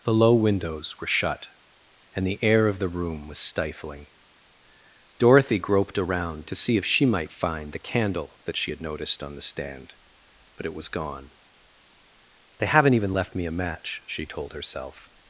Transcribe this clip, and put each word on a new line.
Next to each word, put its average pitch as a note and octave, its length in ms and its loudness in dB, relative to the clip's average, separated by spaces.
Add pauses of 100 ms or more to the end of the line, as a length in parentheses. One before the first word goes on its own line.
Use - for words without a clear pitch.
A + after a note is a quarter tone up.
The A2+ 100 2
low A2+ 200 8
windows F2+ 640 0
were - 80 -8
shut, - 420 -2 (640)
and F#2+ 100 -2
the F#2+ 180 -2
air A2 240 6
of G2 120 -2
the F#2+ 100 -2
room E2+ 380 -4
was D2+ 100 -6
stifling. D2+ 720 -4 (1120)
Dorothy B2 400 8
groped G2 400 0
around E2+ 480 -4
to - 80 -6
see - 200 2
if F#2+ 100 0
she - 200 2
might F#2 260 0
find D#2 420 -4
the - 80 -10
candle F#2+ 640 -2
that E2 100 -6
she - 160 -4
had D2 100 -6
noticed D#2 440 -6
on C#2+ 100 -10
the C#2+ 80 -8
stand, C#2 540 -8 (600)
but - 100 -10
it D#2+ 80 -6
was D2+ 140 -6
gone. C#2 440 -8 (1300)
"They G2+ 80 0
haven't C#3 260 6
even G2+ 200 2
left F#2+ 220 -2
me F2+ 120 -2
a E2 40 -4
match," E2+ 560 -6
she - 200 -8
told C#2+ 260 -10
herself. C2+ 560 -10 (220)